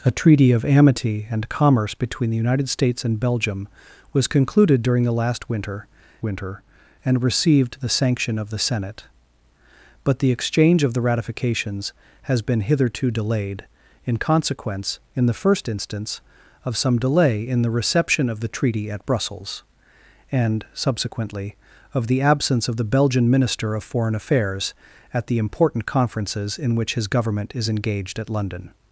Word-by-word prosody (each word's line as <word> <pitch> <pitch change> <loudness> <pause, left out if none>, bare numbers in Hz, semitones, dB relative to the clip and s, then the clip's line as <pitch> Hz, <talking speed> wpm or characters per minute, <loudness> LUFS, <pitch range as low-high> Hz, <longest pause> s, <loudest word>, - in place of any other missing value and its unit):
A 130 - +4
treaty 140 -1 +7
of 115 -2 +2
amity 125 -7 +4
and 110 -1 -4
commerce 125 -9 +3
between 120 +1 -3
the 115 0 -1
United 130 +4 +1
States 125 -1 0
and 115 -2 -1
Belgium 110 -5 -2 0.4
was 135 -3 +3
concluded 145 - +4
during 125 0 +2
the 120 - +1
last 115 0 -2
winter 100 -2 -6 0.4
winter 95 -2 -7 0.4
and 130 -1 +1
received 130 -1 +3
the 120 - -4
sanction 125 -2 +1
of 105 -1 -7
the 110 -2 -6
Senate, 105 -3 -3 1.0
but 135 -2 +1
the 135 - +3
exchange 160 +6 +4
of 125 -4 +1
the 125 - -1
ratifications 115 -3 -2 0.3
has 125 -4 -1
been 120 +1 -1
hitherto 125 +1 0
delayed, 105 -3 -4 0.4
in 120 -2 -1
consequence, 130 - -1 0.2
in 125 -2 +2
the 120 - +2
first 195 - +1
instance, 105 0 -6 0.4
of 120 -5 -4
some 125 -3 +2
delay 130 -4 +3
in 120 0 -1
the 115 - 0
reception 130 +2 +2
of 110 -2 -7
the 115 - -4
treaty 110 -5 -2
at 105 -2 -9
Brussels, - - -4 0.7
and, 110 -5 0
subsequently, 105 -5 -4 0.4
of 130 -5 -2
the 130 +2 +1
absence 140 -5 +3
of 120 - -3
the 120 - -2
Belgian 130 +1 +3
minister 115 -4 +2
of 110 - -4
foreign 115 -2 -2
affairs 105 - -1 0.4
at 120 -2 -3
the 120 -2 -1
important 115 +1 0
conferences 105 -5 -2
in 120 -6 -1
which 115 -1 -1
his 110 -4 -3
Government 110 -3 -2
is 115 -2 -2
engaged 105 -2 -4
at 110 - -9
London. 95 -5 -6
115 Hz, 160 wpm, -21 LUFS, 105-130 Hz, 1.0 s, treaty